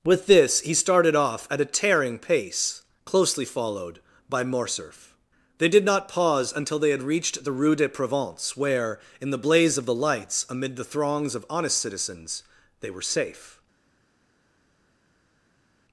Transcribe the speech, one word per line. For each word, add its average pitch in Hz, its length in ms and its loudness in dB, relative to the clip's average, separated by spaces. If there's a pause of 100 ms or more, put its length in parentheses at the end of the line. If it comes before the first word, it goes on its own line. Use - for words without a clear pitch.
With 185 220 4
this 170 360 8
he 160 120 -4
started 170 420 4
off 131 360 0
at 143 100 -2
a 143 40 4
tearing 143 520 0
pace, - 640 -2 (240)
closely 156 400 2
followed 101 540 -8 (280)
by 127 160 -2
Morcerf. 120 720 -6 (460)
They 165 100 2
did 196 160 6
not 196 220 0
pause 147 440 0
until 151 280 -6
they 151 100 2
had 135 140 -2
reached 156 400 -4
the 143 80 -4
Rue 147 240 2
de 147 120 0
Provence, 127 720 -4
where, 127 420 -2 (200)
in 135 100 -6
the 139 80 -2
blaze 156 400 4
of 127 80 -6
the 123 80 0
lights, 120 560 -2
amid 131 260 -6
the 127 80 -8
throngs 147 520 -4
of 110 160 -8
honest 160 260 -2
citizens, 92 640 -8 (380)
they 104 100 -10
were 92 140 -12
safe. - 580 -6 (2250)